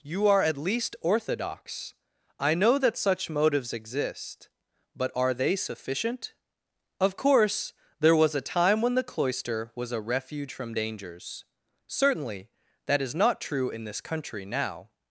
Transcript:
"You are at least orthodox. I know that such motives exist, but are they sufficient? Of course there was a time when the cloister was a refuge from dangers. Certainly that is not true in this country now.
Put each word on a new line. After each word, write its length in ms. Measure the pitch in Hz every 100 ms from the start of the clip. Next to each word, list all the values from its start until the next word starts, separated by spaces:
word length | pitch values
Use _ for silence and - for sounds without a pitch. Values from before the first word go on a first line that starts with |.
"You 220 | 143 180
are 160 | 208 196
at 160 | 160 151
least 380 | 165 233 - -
orthodox. 920 | 160 220 - 110 92 76 - - - _ _ _ _ _
I 160 | 143
know 240 | 170 214 277
that 180 | 247 -
such 320 | 196 185 -
motives 460 | 151 156 147 120
exist, 760 | 117 107 127 123 - - - - _ _ _ _ 127
but 160 | 127
are 200 | 127 127
they 240 | 123 135 190
sufficient? 760 | - 113 - 135 226 247 - _ _ _ _ _ _ _
Of 160 | 190 190
course 560 | 277 269 214 - - _ _ _
there 160 | 156 160
was 180 | 156
a 140 | 147 -
time 340 | 180 175 214
when 120 | 240
the 100 | 247
cloister 680 | 254 - 135 127 - 113 113 -
was 160 | 120
a 80 | 117
refuge 540 | 107 127 - 147 139
from 200 | - 120
dangers. 760 | 110 110 110 95 87 - - _ _ _ _ _
Certainly 640 | - 277 208 131 101 98 _ _ _
that 160 | - 143
is 140 | 131
not 260 | 147 220 -
true 300 | - 139 127
in 140 | 113
this 180 | 110 -
country 420 | - 160 - 107
now. 460 | 98 127 120 85 104 _ _